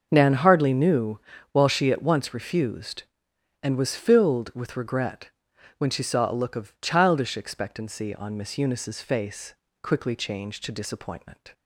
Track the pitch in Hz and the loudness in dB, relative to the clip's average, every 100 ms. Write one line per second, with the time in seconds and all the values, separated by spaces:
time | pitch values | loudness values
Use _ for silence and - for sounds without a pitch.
0 | _ 151 139 131 185 175 143 131 170 147 | _ 6 6 6 6 6 4 4 4 2
1 | 110 107 - - _ 143 139 - 139 120 | 0 -6 -14 -20 _ 4 4 4 0 2
2 | 143 156 - 120 - 175 127 82 - - | 2 0 0 -10 -4 -2 -2 -4 -12 -16
3 | - _ _ _ _ _ 143 131 131 - | -18 _ _ _ _ _ -4 -2 -2 -2
4 | - 233 190 123 110 123 120 127 113 131 | 4 6 6 0 -4 -10 -8 -8 -4 -2
5 | 120 - - _ _ _ - _ 139 - | -2 -6 -20 _ _ _ -20 _ -2 -2
6 | 127 127 117 120 123 120 101 _ - 170 | -2 0 0 -2 -4 -6 -10 _ 0 4
7 | 185 156 123 110 - - 101 - 110 - | 4 4 -2 -6 -10 -8 -8 -8 -10 -8
8 | 107 95 104 104 101 - 139 123 - 110 | -8 -6 -8 -8 -8 -2 -2 -2 -6 -12
9 | - 123 104 - - _ _ _ - 147 | -4 -4 -4 -10 -18 _ _ _ -4 -2
10 | 127 117 - 98 104 - - 107 104 110 | -2 -6 -6 -6 -8 -10 -10 -10 -10 -10
11 | - 87 - - - _ | -10 -12 -14 -20 -20 _